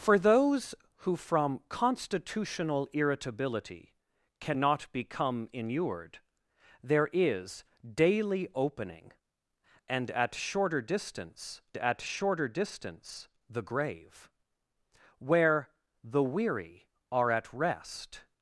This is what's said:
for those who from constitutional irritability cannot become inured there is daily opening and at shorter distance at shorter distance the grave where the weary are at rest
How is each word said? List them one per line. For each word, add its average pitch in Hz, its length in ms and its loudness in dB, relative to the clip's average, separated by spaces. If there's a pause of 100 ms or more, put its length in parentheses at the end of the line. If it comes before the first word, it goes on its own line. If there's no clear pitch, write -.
for 208 160 6
those 254 560 4 (320)
who 180 100 2
from 147 540 0
constitutional 180 1200 -2
irritability 131 1000 -4 (460)
cannot 143 520 0
become 123 640 -2
inured 113 640 -4 (640)
there 151 320 2
is 113 500 0 (240)
daily 190 680 2
opening 95 580 -4 (720)
and 127 220 -2
at 120 240 0
shorter 175 480 -2
distance - 800 -8 (140)
at 120 240 0
shorter 180 480 -2
distance - 800 -8 (220)
the 110 120 -4
grave 98 680 -6 (880)
where 156 540 4 (300)
the 131 220 2
weary 127 640 -2 (240)
are 120 200 2
at 113 200 0
rest - 720 -4 (180)